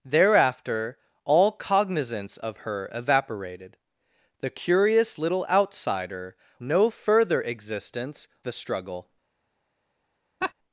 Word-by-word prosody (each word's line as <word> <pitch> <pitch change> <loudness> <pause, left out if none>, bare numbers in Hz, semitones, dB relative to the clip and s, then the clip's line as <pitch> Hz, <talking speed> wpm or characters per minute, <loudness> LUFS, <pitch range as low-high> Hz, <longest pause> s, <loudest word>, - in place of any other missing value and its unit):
Thereafter, 130 - +3 0.3
all 180 +9 +5
cognizance 155 - -1
of 110 -1 -8
her 100 -3 -6
evaporated: 100 -7 -2 0.6
the - - -4
curious 210 +5 +3
little 175 +4 -1
outsider 95 - 0 0.2
no 180 - +3
further 225 0 +2
existence 115 +4 -6
the - - -6
struggle. 90 0 -5
130 Hz, 85 wpm, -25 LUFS, -, 0.6 s, all